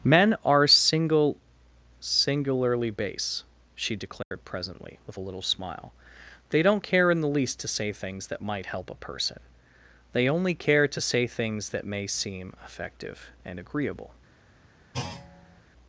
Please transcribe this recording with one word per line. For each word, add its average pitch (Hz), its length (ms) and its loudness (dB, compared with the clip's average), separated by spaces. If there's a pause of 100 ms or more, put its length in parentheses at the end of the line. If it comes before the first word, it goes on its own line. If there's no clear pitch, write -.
"Men 180 400 8
are 143 240 6
single 156 680 4 (600)
singularly 127 880 0
base," - 540 -6 (320)
she - 200 -4
declared 95 480 -10
presently, - 640 -10
with - 120 -12
a 98 40 -8
little 95 220 -8
smile. - 520 -6 (560)
"They 151 120 4
don't 202 220 4
care 180 280 4
in 170 80 4
the 151 80 0
least 143 320 0
to - 80 -8
say 104 240 -4
things 95 360 -10
that - 140 -8
might 101 260 -6
help 92 220 -8
a - 60 -12
person. - 440 -8 (760)
They 123 160 2
only 175 260 0
care 147 320 4
to - 140 -6
say 123 260 0
things 110 420 -4
that - 160 -6
may 101 220 -6
seem 92 460 -8 (120)
effective - 640 -12 (160)
and 90 160 -10
agreeable." 107 560 -6 (1700)